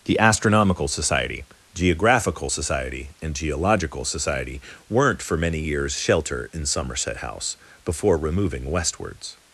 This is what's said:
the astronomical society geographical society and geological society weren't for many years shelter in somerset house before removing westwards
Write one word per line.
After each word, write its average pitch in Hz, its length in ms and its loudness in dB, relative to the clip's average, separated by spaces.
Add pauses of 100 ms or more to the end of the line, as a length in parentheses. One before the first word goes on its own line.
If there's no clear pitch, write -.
the - 120 2
astronomical 104 680 4
society 64 580 -2 (300)
geographical 87 760 2
society 67 640 -4 (100)
and 78 120 -4
geological 76 720 0
society 67 560 -4 (300)
weren't 117 320 2
for 87 160 -2
many 80 240 0
years 71 360 -2
shelter 76 560 0
in 78 140 -6
somerset - 520 -4
house - 380 -8 (280)
before 87 340 2
removing 76 540 -2
westwards - 640 -4 (160)